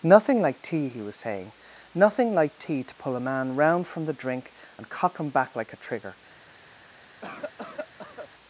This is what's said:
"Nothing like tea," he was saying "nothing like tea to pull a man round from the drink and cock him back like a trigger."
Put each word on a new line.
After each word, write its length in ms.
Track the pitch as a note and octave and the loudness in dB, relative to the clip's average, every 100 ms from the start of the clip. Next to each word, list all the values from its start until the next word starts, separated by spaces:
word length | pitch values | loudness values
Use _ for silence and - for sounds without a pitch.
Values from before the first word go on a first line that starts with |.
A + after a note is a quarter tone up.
"Nothing 380 | E3 G#3 G#3+ B3 | 10 8 8 2
like 220 | D#3+ C3 | 2 0
tea," 260 | - D#3+ C#3 | -4 -2 -2
he 100 | A#2+ | -6
was 160 | G#2 | -10
saying 380 | - A#2 G2+ F#2+ - - - - | -8 -8 -8 -10 -18 -20 -20 -8
"nothing 400 | E3+ G#3 G#3+ A#3 | 2 4 4 2
like 240 | F#3+ D3+ - | 2 0 -2
tea 260 | - C#3+ | -6 -4
to 120 | B2+ | -6
pull 200 | - C#3+ | -8 -6
a 60 | B2+ | -4
man 380 | B2+ C3+ C3 C3 | -4 -4 -2 2
round 280 | D#3 F3 | 4 4
from 200 | F3 E3+ | -2 -6
the 80 | D#3 | -6
drink 400 | C#3 C3 B2+ - - - - | -6 -6 -6 -10 -20 -20 -20
and 100 | A2 | -16
cock 320 | - F3+ - | -2 -2 -2
him 120 | D3+ | -2
back 260 | C3+ B2+ | 0 0
like 180 | A#2+ A2+ | -4 -8
a 40 | - | -10
trigger." 400 | - A#2 G2 F#2+ - - - - - - - - - - - - - - - - D#4 - G#3 - D3+ - | -8 -8 -8 -18 -20 -20 -20 -20 -20 -20 -20 -20 -20 -18 -16 -12 -14 -14 -14 -14 -14 -16 -18 -16 -18 -20